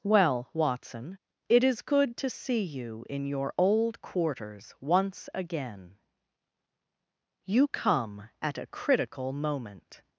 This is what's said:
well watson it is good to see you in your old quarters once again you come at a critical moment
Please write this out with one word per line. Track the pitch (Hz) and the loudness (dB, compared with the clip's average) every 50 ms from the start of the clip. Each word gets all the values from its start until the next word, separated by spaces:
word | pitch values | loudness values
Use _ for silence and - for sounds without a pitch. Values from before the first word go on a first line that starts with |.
| _ | _
well | 196 214 208 180 151 131 123 127 _ | 6 6 6 6 6 4 0 -2 _
watson | _ 160 156 139 123 123 - - - 117 117 160 196 - _ _ _ _ _ | _ 0 2 2 0 -2 -6 -12 -12 -10 -10 -10 -12 -14 _ _ _ _ _
it | _ 240 240 240 | _ 4 6 6
is | 262 247 - - | 4 0 0 -2
good | - 294 285 285 247 233 | 2 2 4 4 2 0
to | - - 254 | -4 -6 -6
see | - - - - 247 226 | -6 -6 -4 -2 0 0
you | 202 165 143 131 120 117 110 110 - - | 0 -2 -4 -6 -6 -6 -8 -8 -8 -6
in | 139 139 139 | -6 -4 -4
your | 139 139 135 135 135 - | -2 -2 -2 -2 -2 2
old | - 180 190 214 220 226 233 220 - | 2 4 4 4 2 2 0 -4 -8
quarters | - - - 185 165 156 135 - 110 107 104 101 - - - _ | -16 -4 -2 0 0 0 0 -2 -6 -10 -10 -12 -16 -20 -20 _
once | 135 143 170 185 196 196 185 - - - - | -2 2 2 2 2 0 -6 -10 -16 -8 -6
again | - 180 160 175 151 135 120 104 98 92 87 95 _ _ _ _ _ _ _ _ _ _ _ _ _ _ _ _ _ _ _ _ _ _ _ _ _ _ _ _ _ _ | -8 -6 -4 -4 -4 -4 -6 -8 -12 -14 -16 -20 _ _ _ _ _ _ _ _ _ _ _ _ _ _ _ _ _ _ _ _ _ _ _ _ _ _ _ _ _ _
you | 185 196 240 285 | 0 4 4 4
come | 285 - - - 233 170 135 117 107 101 101 104 - _ _ | 4 0 -2 2 2 2 2 0 -4 -8 -12 -14 -16 _ _
at | - 151 - | -4 -4 -4
a | - - | -4 -10
critical | _ - - - - 269 185 131 - - - 127 131 135 | _ -10 -6 0 2 2 2 2 -4 -6 -6 -6 -4 -4
moment | 143 151 151 147 135 120 104 101 90 _ _ - - _ _ _ | -2 -2 -2 -2 -2 -6 -8 -12 -16 _ _ -20 -20 _ _ _